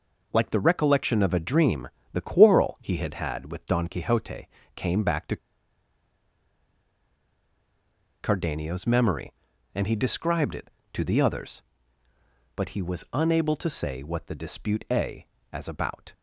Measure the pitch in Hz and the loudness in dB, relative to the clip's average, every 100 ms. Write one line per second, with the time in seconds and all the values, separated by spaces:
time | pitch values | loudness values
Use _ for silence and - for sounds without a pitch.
0 | _ _ _ 110 117 104 120 180 147 139 | _ _ _ 0 2 2 2 2 2 2
1 | - 110 95 85 82 147 147 71 62 _ | 2 2 4 2 2 2 4 2 -6 _
2 | _ - - - 214 156 69 - - 82 | _ -6 -2 6 8 8 2 -4 -4 -2
3 | 80 - 73 62 71 80 - 87 85 - | -4 -4 -6 -6 -8 -10 0 0 0 -4
4 | 78 117 - 62 - _ _ - 87 95 | 0 -2 -2 -12 -12 _ _ -6 0 2
5 | 90 78 - - _ _ _ _ _ _ | 2 -2 -4 -8 _ _ _ _ _ _
6 | _ _ _ _ _ _ _ _ _ _ | _ _ _ _ _ _ _ _ _ _
7 | _ _ _ _ _ _ _ _ _ _ | _ _ _ _ _ _ _ _ _ _
8 | _ _ - 98 85 76 78 90 - 120 | _ _ -2 0 0 -2 -4 -2 0 2
9 | 113 71 - _ _ _ _ - 101 110 | 2 0 -6 _ _ _ _ -4 -2 0
10 | 120 - 165 170 131 - - _ _ - | -2 -2 -2 0 -2 -4 -12 _ _ -4
11 | 82 117 131 69 - - _ _ _ _ | 0 2 2 0 -8 -14 _ _ _ _
12 | _ _ _ _ _ - 95 104 87 87 | _ _ _ _ _ -6 -4 -2 -2 -4
13 | - 131 160 165 151 151 165 - 71 65 | -4 -2 2 2 0 0 -2 -2 -4 -6
14 | 73 82 - 73 80 - 107 107 - 127 | -4 -6 -4 -8 -6 -4 -2 -2 0 -2
15 | 65 53 - _ _ 73 73 78 69 - | -2 -8 -18 _ _ -8 -8 -6 -6 -6
16 | - - | -20 -20